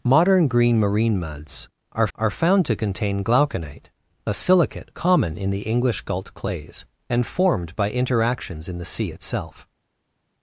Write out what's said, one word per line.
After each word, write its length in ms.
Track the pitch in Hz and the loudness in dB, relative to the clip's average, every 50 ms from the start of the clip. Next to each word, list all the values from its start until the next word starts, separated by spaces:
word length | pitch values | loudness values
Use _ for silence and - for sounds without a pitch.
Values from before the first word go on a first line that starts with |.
| _ | _
Modern 440 | 120 131 151 175 190 190 185 170 | 4 4 4 4 4 4 4 2
green 320 | 127 113 120 120 120 120 110 | 2 4 2 4 4 4 4
marine 400 | 107 101 101 107 117 113 107 92 | 2 2 2 2 2 2 0 0
muds 500 | 85 78 76 73 76 - - - - _ _ _ _ _ | -2 -4 -8 -10 -8 -8 -8 -10 -10 _ _ _ _ _
are 160 | _ 110 113 101 - | _ -2 -2 -2 0
are 160 | - 113 110 | -2 -2 -2
found 340 | - - 165 170 196 202 165 | -2 0 0 2 2 2 2
to 120 | - 110 | 0 0
contain 460 | - 110 101 92 - 107 101 98 98 98 | -2 -2 -4 -2 -2 -2 -2 -2 -2 0
glauconite, 680 | - 120 131 147 143 - 90 80 71 71 71 - - _ _ _ _ _ _ _ | 0 2 2 2 0 -2 -6 -6 -6 -10 -14 -20 -20 _ _ _ _ _ _ _
a 60 | 113 | 0
silicate 600 | 101 - - - 185 180 147 - - 87 - _ _ | 2 2 4 4 6 4 4 0 -2 -12 -14 _ _
common 420 | - - 180 185 160 104 82 82 | -4 0 2 4 4 2 0 -2
in 140 | 92 98 98 | -2 -2 -2
the 140 | 98 98 - | -2 -2 -2
English 360 | 107 113 123 123 127 113 - | -2 0 2 2 0 0 -2
Gault 340 | - - 95 95 98 - _ | -4 -4 -4 -4 -4 -8 _
clays, 520 | - - 113 95 78 73 - - - - _ _ _ _ _ | -6 -4 -4 -4 -4 -6 -10 -14 -16 -16 _ _ _ _ _
and 160 | 120 120 120 | 0 0 0
formed 500 | - - - 185 185 131 92 87 80 - | -2 0 2 2 2 2 0 -2 -6 -2
by 140 | - 101 104 | -2 -2 -2
interactions 800 | - 123 123 - 127 113 113 120 123 - - - 82 80 82 95 | 0 -2 -2 0 2 2 2 2 0 -4 -6 -10 -10 -8 -6 -6
in 80 | 87 | -6
the 80 | 87 85 | -4 -2
sea 240 | - - - 113 87 | -2 0 0 -2 -4
itself. 580 | 76 - - - - 104 82 80 - - - _ _ _ _ _ _ _ _ _ _ _ _ _ _ _ | -4 -4 -4 -2 -2 -2 -4 -8 -14 -20 -20 _ _ _ _ _ _ _ _ _ _ _ _ _ _ _